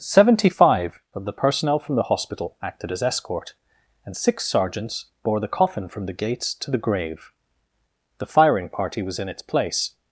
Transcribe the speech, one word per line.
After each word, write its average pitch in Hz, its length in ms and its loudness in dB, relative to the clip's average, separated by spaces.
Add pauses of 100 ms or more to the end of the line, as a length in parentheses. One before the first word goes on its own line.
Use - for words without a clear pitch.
Seventy 208 460 6
five 110 540 4 (120)
of 98 120 -8
the 101 80 -4
personnel 143 440 0
from 139 200 -2
the 113 60 2
Hospital - 600 -4
acted 95 300 -10
as 92 100 -4
escort, - 500 -4 (520)
and 95 100 -12
six - 320 -2
Sergeants 104 600 -2 (180)
bore 107 160 0
the 104 80 -4
coffin - 400 -2
from 98 180 -8
the 92 80 -6
gates 113 400 -4
to - 160 -12
the 131 80 0
grave. 90 540 -4 (880)
The 127 80 -6
firing 127 420 4
party 101 320 -6
was 92 160 -6
in 98 100 -6
its 90 140 -12
place. - 520 -4 (180)